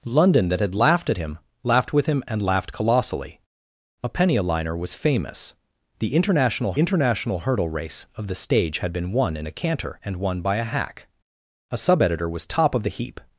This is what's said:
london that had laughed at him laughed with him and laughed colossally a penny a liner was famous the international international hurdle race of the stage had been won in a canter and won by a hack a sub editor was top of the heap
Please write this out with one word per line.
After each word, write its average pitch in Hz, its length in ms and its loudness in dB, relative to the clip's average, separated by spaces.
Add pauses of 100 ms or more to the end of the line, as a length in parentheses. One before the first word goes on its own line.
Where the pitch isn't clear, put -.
london 139 420 4
that 87 140 0
had 95 120 0
laughed 135 380 2
at 92 80 0
him 78 220 -6 (220)
laughed 120 300 2
with 147 140 2
him 143 200 0
and 107 160 -2
laughed 95 300 0
colossally 110 680 0 (640)
a 120 60 -4
penny 175 280 2
a 117 60 2
liner 82 340 -2
was 87 180 -4
famous - 600 -2 (440)
the 113 180 -2
international 135 640 2
international 127 600 0
hurdle 92 300 0
race 78 460 -4
of 107 120 -8
the 95 80 -4
stage 90 440 0
had 90 120 -2
been 87 200 -4
won 101 260 0
in 76 80 -6
a 78 60 -8
canter - 520 -6
and 101 120 -4
won 92 260 -2
by 98 140 0
a 117 80 -2
hack 113 440 -6 (600)
a 120 80 -2
sub 170 240 4
editor 85 260 2
was 82 180 -4
top - 280 2
of 113 100 -2
the 104 60 -2
heap - 320 -8 (180)